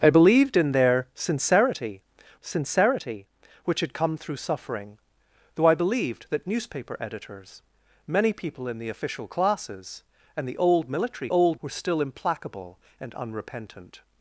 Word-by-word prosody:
I 155 - +11
believed 195 - +8
in 155 -5 +4
their 130 -1 +4
sincerity 150 - +2 0.4
sincerity, 105 -4 0 0.4
which 170 -2 0
had 170 - -4
come 160 -1 -1
through 155 -2 -8
suffering, 105 -9 -6 0.6
though 160 - 0
I 165 - +9
believed 175 - -1
that 150 - -4
newspaper 210 - -5
editors, 100 -3 -11 0.4
many 210 +4 +3
people 150 -10 -8
in 115 - -6
the 115 0 -8
official 140 +6 -7
classes, 175 - -3 0.3
and - - -4
the 125 - -8
old 175 -4 +3
military 170 - -4
old 175 -2 +3
were 145 - -8
still 170 +1 -2
implacable 130 - -5 0.2
and 125 -3 -12
unrepentant. 110 -4 -11
150 Hz, 140 wpm, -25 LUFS, 115-175 Hz, 0.6 s, I